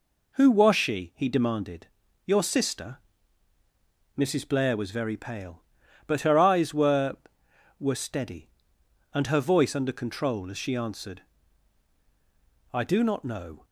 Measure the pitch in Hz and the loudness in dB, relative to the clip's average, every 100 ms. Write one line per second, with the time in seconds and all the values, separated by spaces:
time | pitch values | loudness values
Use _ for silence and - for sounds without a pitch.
0 | _ _ _ - 269 208 214 190 - 101 | _ _ _ 4 6 8 6 6 0 -4
1 | 90 _ 135 131 120 110 95 85 - _ | -6 _ 0 2 2 -2 -6 -12 -16 _
2 | _ _ - 202 180 269 - - 85 131 | _ _ 0 0 2 0 -2 -6 -12 -16
3 | _ _ _ _ _ _ _ _ _ _ | _ _ _ _ _ _ _ _ _ _
4 | _ - 135 143 - 135 135 110 101 113 | _ -4 -2 -2 -2 0 0 -2 -4 -4
5 | 113 110 - 113 90 80 _ _ _ _ | -6 -6 -8 -12 -12 -18 _ _ _ _
6 | - 151 160 151 185 185 156 147 147 143 | -6 -2 4 6 6 4 0 2 2 2
7 | 135 - _ _ _ _ _ _ 139 127 | 0 -6 _ _ _ _ _ _ -4 -4
8 | - 143 120 85 _ _ _ _ _ _ | -6 -8 -8 -10 _ _ _ _ _ _
9 | _ 143 131 151 131 180 135 143 131 - | _ -4 0 0 2 2 2 0 -4 -4
10 | 123 - 143 110 92 110 - 123 113 101 | -8 -4 -4 -4 -8 -8 -4 -4 -6 -8
11 | 104 90 _ _ _ _ _ _ _ _ | -14 -16 _ _ _ _ _ _ _ _
12 | _ _ _ _ _ _ _ 123 113 202 | _ _ _ _ _ _ _ -4 0 0
13 | 233 202 123 107 85 78 _ | 2 -2 -6 -8 -10 -16 _